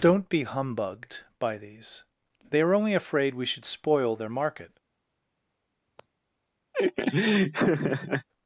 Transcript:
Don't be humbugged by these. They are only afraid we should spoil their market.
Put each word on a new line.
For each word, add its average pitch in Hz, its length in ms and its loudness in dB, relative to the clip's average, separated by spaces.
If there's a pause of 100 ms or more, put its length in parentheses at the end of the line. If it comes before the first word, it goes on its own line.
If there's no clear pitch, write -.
Don't 185 280 4
be 160 120 0
humbugged 117 760 -6 (180)
by 110 220 -4
these. 104 460 -14 (440)
They 147 120 4
are 170 120 4
only 208 220 2
afraid 139 400 0
we 123 100 -4
should - 200 -6
spoil 135 500 2
their 110 160 -8
market. 135 400 -6 (3750)